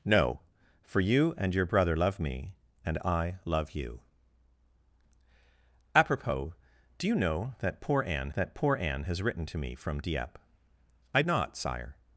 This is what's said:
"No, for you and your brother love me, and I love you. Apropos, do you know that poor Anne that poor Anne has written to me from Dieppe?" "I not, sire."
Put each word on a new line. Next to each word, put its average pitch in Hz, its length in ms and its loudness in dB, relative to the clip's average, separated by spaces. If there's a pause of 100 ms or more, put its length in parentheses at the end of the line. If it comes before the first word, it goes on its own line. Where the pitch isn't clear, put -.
"No, 78 340 4 (420)
for - 180 0
you 131 380 4
and 92 160 0
your 95 120 2
brother 85 300 4
love 90 240 2
me, 69 360 -4 (300)
and 82 140 -2
I 87 360 -2 (100)
love 78 260 -2
you. 58 300 -8 (1900)
Apropos, 82 600 2 (440)
do 175 100 -2
you 233 80 2
know 98 440 0
that - 220 -4
poor 139 220 0
Anne 71 300 -4
that - 220 -4
poor 139 220 2
Anne 71 280 -4
has 90 180 -4
written 82 260 -2
to - 100 -8
me 62 180 -6
from 73 240 -6
Dieppe?" 69 400 -6 (760)
"I 143 120 2
not, 147 300 -2
sire." 60 420 -8 (180)